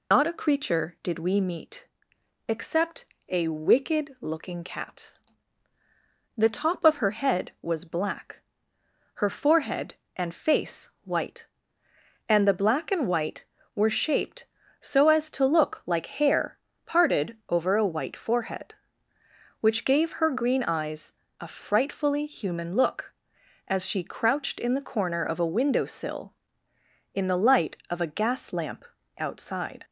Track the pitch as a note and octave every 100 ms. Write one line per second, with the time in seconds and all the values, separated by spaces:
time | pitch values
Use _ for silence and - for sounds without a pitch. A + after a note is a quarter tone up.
0 | _ G#3 D4+ E4+ - C#4 - E3 D#3+ _
1 | - E3 E3+ G3+ F#3 E3+ - - - _
2 | _ _ _ _ - A3 - D#4+ E4+ -
3 | - _ _ F3+ E3 D#3 D#3 C4 C4+ D#4
4 | D4 - D#3 D#3+ - F3 E3+ D#3+ - -
5 | - - - _ _ _ _ _ _ _
6 | _ _ _ - A3 A3+ D#4+ F4+ D#4+ D4+
7 | G3+ G#3 C#4 F3+ - _ E3 E3 E3 E3+
8 | G3 - - - _ _ _ _ _ _
9 | _ - G3+ - C#4+ D#4+ A#3 D3+ F#3 -
10 | _ - F3 - - B3+ - - - _
11 | F#3+ F3 C#3+ - - _ _ _ _ _
12 | _ _ - G#3+ G3+ F3 G3+ C#4 - F#4
13 | G#3+ F3 D#3 - _ _ _ - G#3+ A3
14 | - C4+ - - - _ _ _ - C#4
15 | D#4 D#4 D4+ - C4+ D#4+ - - - E3+
16 | - - D4 D3 - - _ _ - E4+
17 | D#4+ E3 E3 - - E3+ E3+ G#3 G#3 D#3+
18 | C3+ - - A#3+ G#3 - - - _ _
19 | _ _ _ _ - _ A3 A3 - C#4
20 | D#4+ - D#4+ C4 A#3+ C4 G#3 E3 D#3 D#3
21 | - _ _ _ E3+ - - G#3 C#4 -
22 | D4 C#4+ D4 - G3 E3+ E3+ G3 C4 -
23 | - _ _ _ _ _ _ F#3+ - F#3+
24 | E3+ - A3+ C#4+ - - A#3+ C4 C4+ -
25 | F3+ E3+ D#3+ D#3+ E3+ F3+ C#4+ F3+ C#3 -
26 | - - - _ _ _ _ _ _ _
27 | _ - F#3 F3+ G#3+ B3 D#3+ - _ F3
28 | E3 - A3 B3+ - F3 D3+ - - _
29 | _ - D#3 - - F#3 D3+ - -